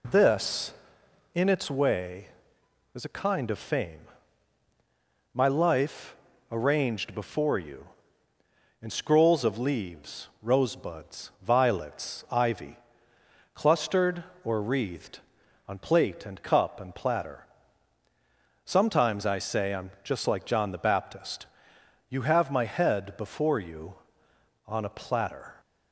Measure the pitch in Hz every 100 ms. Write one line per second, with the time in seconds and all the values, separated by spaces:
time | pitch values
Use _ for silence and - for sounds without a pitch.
0 | - 190 165 104 - - - - - _
1 | _ _ _ 170 185 190 - 135 139 95
2 | 90 92 104 - _ _ _ _ _ 123
3 | - - 196 185 113 104 - 147 87 78
4 | - - _ _ _ _ _ _ _ _
5 | _ _ _ 120 135 143 170 135 147 -
6 | - - _ _ _ 117 127 151 131 107
7 | - 98 98 - 151 110 76 67 69 _
8 | _ _ _ _ _ _ _ _ 113 -
9 | - 156 165 165 117 104 131 135 92 80
10 | - - - _ 110 135 127 87 92 80
11 | 76 - - _ 95 120 127 95 76 -
12 | - - - 120 120 110 71 - _ _
13 | _ _ _ _ _ - 151 170 - 190
14 | 180 175 - - 113 110 104 135 101 85
15 | - - _ _ _ _ - 101 - 170
16 | 120 87 104 98 - 147 90 - 92 -
17 | 127 113 78 69 - _ _ _ _ _
18 | _ _ _ _ _ _ - 185 220 156
19 | 120 101 104 98 - 113 98 98 95 -
20 | - 131 - 101 - 113 104 90 107 98
21 | - - - - - _ _ - _ _
22 | _ 127 123 165 143 139 117 - 170 104
23 | 95 92 104 - 156 131 87 78 82 -
24 | _ _ _ _ _ _ - 110 104 -
25 | - 120 98 69 - - _ _ _